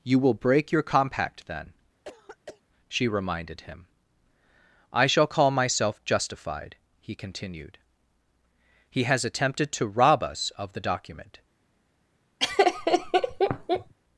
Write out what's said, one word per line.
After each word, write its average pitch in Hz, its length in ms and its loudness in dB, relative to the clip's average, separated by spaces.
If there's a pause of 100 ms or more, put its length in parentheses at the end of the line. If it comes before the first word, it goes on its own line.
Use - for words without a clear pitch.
"You 127 160 4
will 131 140 6
break 131 380 2
your 160 100 2
compact - 640 -2
then," 78 260 -12 (1160)
she 123 200 -2
reminded 85 540 -4
him. 87 260 -18 (1040)
"I 127 140 4
shall 151 220 4
call 143 240 4
myself 127 520 0
justified," - 720 -4 (240)
he - 160 -12
continued. 90 640 -12 (1120)
"He 131 140 -2
has 127 200 0
attempted 135 500 -2
to 131 120 -2
rob 123 360 4
us 73 340 -8
of 98 180 -10
the - 60 -10
document. - 600 -8 (2750)